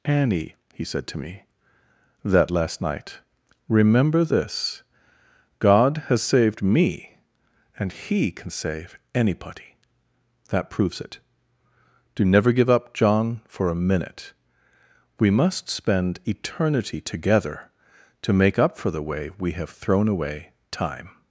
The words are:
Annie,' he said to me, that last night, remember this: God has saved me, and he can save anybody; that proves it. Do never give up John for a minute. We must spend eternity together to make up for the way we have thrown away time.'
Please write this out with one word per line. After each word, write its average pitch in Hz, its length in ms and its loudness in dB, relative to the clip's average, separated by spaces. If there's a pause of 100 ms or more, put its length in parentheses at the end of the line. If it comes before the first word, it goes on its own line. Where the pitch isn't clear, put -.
Annie,' 139 520 0 (180)
he - 100 -10
said - 240 -6
to - 100 -10
me, 82 260 -10 (800)
that 90 280 4
last 85 300 -2
night, - 380 -8 (480)
remember 120 560 4
this: - 600 -4 (760)
God 123 480 4
has 120 140 0
saved 113 400 2
me, 104 560 0 (600)
and 95 140 -6
he 165 400 -2
can - 180 -14
save 80 480 -8 (160)
anybody; - 600 -4 (760)
that 90 200 -2
proves - 300 -2
it. - 200 -16 (960)
Do 104 100 0
never 101 260 6
give 120 180 2
up 120 240 2
John 110 540 0
for 92 220 -2
a 85 60 -2
minute. 90 580 -2 (840)
We 104 100 6
must 135 400 0
spend 90 560 -2
eternity 127 720 -4
together 92 720 -2 (540)
to 110 100 0
make 95 240 4
up 147 200 0
for - 140 -4
the 78 120 -6
way 76 340 -8
we 87 160 -4
have 80 160 -8
thrown 101 380 0
away 80 460 -4 (180)
time.' 73 400 -8 (200)